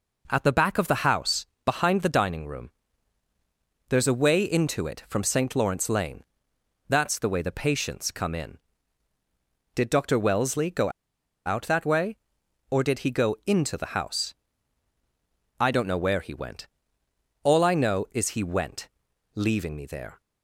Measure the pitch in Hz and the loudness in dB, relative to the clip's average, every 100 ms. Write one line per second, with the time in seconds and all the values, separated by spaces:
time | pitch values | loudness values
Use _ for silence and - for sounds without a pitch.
0 | _ _ - 135 143 135 170 - 175 135 | _ _ -4 0 2 2 2 0 0 2
1 | 143 101 - - - _ - - 175 190 | 2 2 0 -4 -6 _ -4 0 2 2
2 | 175 123 98 82 73 67 60 _ _ _ | 2 2 0 -2 -8 -10 -12 _ _ _
3 | _ _ _ _ _ _ _ _ _ 127 | _ _ _ _ _ _ _ _ _ 2
4 | 131 123 147 170 208 165 156 - 78 - | 2 4 4 4 2 0 0 -2 -6 -8
5 | - 107 98 - 131 135 104 92 - 107 | -6 -2 0 0 0 0 0 0 -2 -2
6 | 80 - _ _ _ _ _ _ - 139 | -2 -8 _ _ _ _ _ _ -2 0
7 | 147 - 107 92 85 - 147 147 - 64 | 0 -2 0 0 -2 -2 -2 -2 -4 -6
8 | - - 85 82 60 - _ _ _ _ | -8 -4 -4 -4 -8 -14 _ _ _ _
9 | _ _ _ _ _ _ _ - 120 143 | _ _ _ _ _ _ _ -4 2 2
10 | - 123 104 98 131 147 165 - 101 - | 2 2 4 2 0 -2 -2 0 -2 -4
11 | _ _ _ _ 90 104 - 165 151 156 | _ _ _ _ -4 -4 0 0 2 0
12 | 190 226 _ _ _ _ _ 135 139 131 | -2 -8 _ _ _ _ _ 0 0 0
13 | 139 123 113 107 - 202 143 - - 98 | 0 2 0 0 2 2 2 -4 -4 -4
14 | 71 - - _ _ _ _ _ _ _ | -4 -6 -8 _ _ _ _ _ _ _
15 | _ _ _ _ _ _ 127 123 98 90 | _ _ _ _ _ _ 0 0 0 0
16 | 92 95 - 71 65 - - _ _ _ | 0 -2 -4 -10 -10 -12 -20 _ _ _
17 | _ _ _ _ 143 160 175 175 120 95 | _ _ _ _ 2 4 4 2 2 0
18 | 107 120 - 117 90 92 78 - - _ | -2 -4 -2 -4 0 -2 -2 -8 -18 _
19 | _ _ _ - 104 107 85 76 71 71 | _ _ _ -2 0 0 -4 -8 -10 -10
20 | 57 - _ _ | -12 -16 _ _